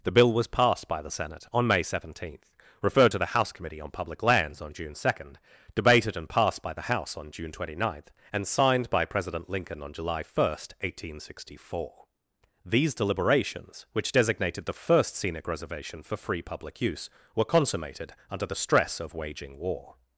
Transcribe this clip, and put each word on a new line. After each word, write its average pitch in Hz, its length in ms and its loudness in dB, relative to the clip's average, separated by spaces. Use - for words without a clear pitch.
The 101 80 -2
bill 117 220 8
was 113 140 2
passed - 400 2
by 78 160 -4
the 76 80 -10
Senate 78 420 -8
on 120 140 4
May 95 160 4
seventeenth, - 720 -8
referred 113 300 6
to 101 80 -2
the 87 160 -2
House 113 180 0
Committee 78 300 -12
on 73 80 -10
Public 80 320 -8
Lands 87 400 2
on 76 100 -10
June 76 240 -10
second, 73 420 -4
debated 110 420 4
and 80 140 -8
passed 107 320 2
by 85 100 -8
the 80 160 -10
House 101 300 -2
on 76 140 -12
June 80 200 -8
twenty 80 300 -8
ninth, 80 300 -4
and 98 160 -4
signed 131 420 4
by 87 140 2
President 85 460 -4
Lincoln 87 320 -6
on 73 100 -10
July 82 320 -4
first, - 560 -2
eighteen 80 400 -8
sixty - 420 -16
four. - 420 -8
These 123 300 2
deliberations, 101 960 0
which - 220 -2
designated 107 540 2
the 110 60 -4
first - 440 2
scenic 82 320 -4
reservation 80 560 -8
for 107 120 -6
free 87 260 -6
public - 380 -12
use, 95 300 -4
were 110 100 2
consummated 82 680 0
under 98 160 -4
the - 140 -6
stress - 400 2
of 80 140 -8
waging 76 440 -8
war. 85 380 -6